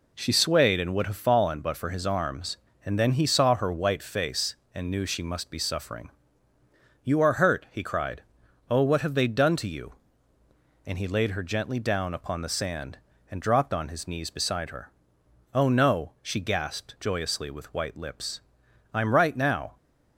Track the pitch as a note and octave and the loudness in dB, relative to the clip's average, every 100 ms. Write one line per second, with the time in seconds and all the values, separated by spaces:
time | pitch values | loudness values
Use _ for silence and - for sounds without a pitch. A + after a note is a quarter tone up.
0 | _ - - A#2 - E3 B2 F#2 F2 F#2+ | _ -6 0 2 4 6 6 4 0 0
1 | G2+ G#2 C3 A#2+ F2+ D#2 D2+ D#2+ E2+ F#2 | -2 0 4 4 4 0 -4 -4 -4 -4
2 | F#2+ F#2+ D2+ C#2 F2 - _ _ - G2+ | -2 0 -2 -6 -10 -12 _ _ -4 2
3 | A#2 C3 D3 - C3 B2 F#2+ E2+ G2 F#2+ | 2 2 2 4 4 4 0 0 0 -2
4 | - G#2 D#2+ C2 - - _ F2+ F2+ F#2+ | -4 -4 -2 -4 -6 -8 _ -8 -4 -4
5 | F#2 - E2+ F2 - D#2 - D#2 - A#1 | -4 -6 -6 -6 -8 -8 -6 -6 -8 -14
6 | - _ _ _ _ _ _ _ _ _ | -14 _ _ _ _ _ _ _ _ _
7 | - D3+ D3+ C#3 F3+ A#2 - - F#2+ F2 | 0 4 4 6 4 2 -4 -8 -4 -2
8 | C#2+ A#1+ _ _ _ _ _ B2 C#3 D3 | -2 -6 _ _ _ _ _ 2 4 2
9 | D#3+ C#3 B2+ A2 D3 E3+ G#2 D2+ A#1+ - | 2 0 2 4 2 2 -2 -8 -12 -18
10 | _ _ _ _ _ _ _ _ - F2+ | _ _ _ _ _ _ _ _ -8 -4
11 | F#2+ G#2 A2+ F#2+ F2 G#2+ G#2+ B2+ A2+ G2 | -2 0 0 -2 -4 -4 -2 -2 0 0
12 | F#2 E2+ - F2 E2 - F#2+ E2 C2 - | 0 -4 -4 -6 -4 -4 -4 -4 -8 -14
13 | _ _ _ F#2 G#2+ B2 C#3 F2+ D2+ E2 | _ _ _ -6 2 2 2 -4 -4 -8
14 | - E2+ E2 - - F2+ D#2+ C2 - _ | -8 -8 -8 -4 -4 -2 -6 -10 -16 _
15 | _ _ _ _ _ B2+ C#3 B2+ C#3 F#2+ | _ _ _ _ _ 2 4 6 4 4
16 | D2 _ - A2 F2 F#2+ D2 - - - | -2 _ -6 -4 0 0 -2 -8 -14 -6
17 | G#2+ F2+ D#2+ - D2 C#2+ - F2 D#2 D#2 | -2 -2 -2 -4 -6 -10 -8 -4 -4 -6
18 | D#2+ - - - _ _ _ _ _ A2 | -12 -10 -10 -12 _ _ _ _ _ -2
19 | A2 C3 E3 B2+ C#3 F#2+ C2 - _ _ | 4 4 4 2 0 0 -4 -14 _ _
20 | _ | _